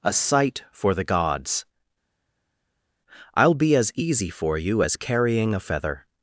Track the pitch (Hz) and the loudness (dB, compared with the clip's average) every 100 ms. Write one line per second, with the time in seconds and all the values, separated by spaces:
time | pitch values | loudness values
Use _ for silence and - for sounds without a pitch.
0 | - - - 139 139 - - - 101 90 | -2 -2 0 2 0 -4 -18 -2 -2 0
1 | 90 90 82 71 65 - - _ _ _ | 0 0 0 -2 -6 -8 -10 _ _ _
2 | _ _ _ _ _ _ _ _ _ _ | _ _ _ _ _ _ _ _ _ _
3 | _ - - - 143 147 156 143 110 - | _ -20 -6 2 4 4 4 4 2 -4
4 | 170 123 90 - 80 80 85 110 80 - | -4 -2 -4 -4 -2 -2 -2 0 0 -2
5 | - 120 120 113 110 98 - 78 78 71 | -2 0 2 2 0 -2 -4 -4 -4 -8
6 | _ _ | _ _